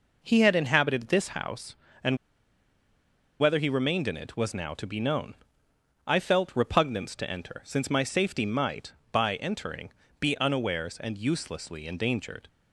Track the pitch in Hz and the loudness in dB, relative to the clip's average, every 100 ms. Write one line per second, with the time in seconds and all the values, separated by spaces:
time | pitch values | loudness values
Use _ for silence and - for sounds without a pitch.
0 | _ _ - 226 220 180 131 151 143 131 | _ _ 4 6 8 6 4 4 4 0
1 | 113 - - - - - - - _ - | 2 2 2 -6 -6 -8 -12 -18 _ -2
2 | 127 131 _ _ _ _ _ _ _ _ | 0 0 _ _ _ _ _ _ _ _
3 | _ _ _ _ 151 151 147 131 131 180 | _ _ _ _ 2 4 2 2 0 0
4 | 120 78 82 - 110 95 76 82 98 107 | -2 -6 -8 -4 -4 -2 -6 -8 -8 -4
5 | 123 147 - - _ _ _ _ _ _ | -2 -2 -4 -16 _ _ _ _ _ _
6 | - 165 - 185 185 123 117 - 151 107 | 0 0 4 2 2 0 4 4 2 -2
7 | 87 - - 90 - - - 139 131 139 | -6 -8 -6 -6 -8 -14 -4 -4 0 0
8 | 131 180 190 - 104 120 127 71 - _ | 0 0 0 -2 -2 0 -2 -4 -14 _
9 | _ 113 110 98 165 214 - - 82 _ | _ 0 2 -2 -6 -6 -8 -10 -14 _
10 | _ _ 147 143 139 135 110 85 82 - | _ _ -2 0 0 0 0 -2 -4 -8
11 | 113 101 117 165 - 78 - 80 78 85 | -8 -4 -2 -2 -4 -10 -10 -10 -8 -2
12 | 117 120 - 50 - _ _ | 0 -2 -4 -14 -16 _ _